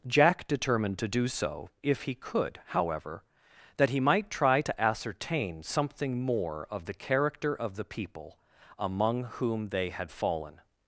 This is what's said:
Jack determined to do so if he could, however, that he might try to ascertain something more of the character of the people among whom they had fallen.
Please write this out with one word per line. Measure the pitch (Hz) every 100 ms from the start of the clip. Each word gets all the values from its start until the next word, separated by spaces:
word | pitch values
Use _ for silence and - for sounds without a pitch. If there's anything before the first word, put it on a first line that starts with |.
| 127
Jack | 143 156 185 -
determined | 143 - 117 104 95
to | 110
do | 120 123
so | - 73 76 92 _
if | 139 135
he | -
could, | 127 - 226 98 - -
however, | - 85 78 - 85 _ _ _ - - -
that | 135
he | 135
might | 135 185 208
try | - 139 135
to | - -
ascertain | 110 110 117 - - 165 98 80
something | - - 143 - 139 123
more | 131 117 82 78 -
of | 101
the | 85
character | - - 135 147 - 147
of | - 113
the | 98
people | 104 - 95 80 78 - _ _ - -
among | 98 95 107 123
whom | 123 - 120 113 104
they | 95 92
had | - 90
fallen. | - 101 82 76 78 _ _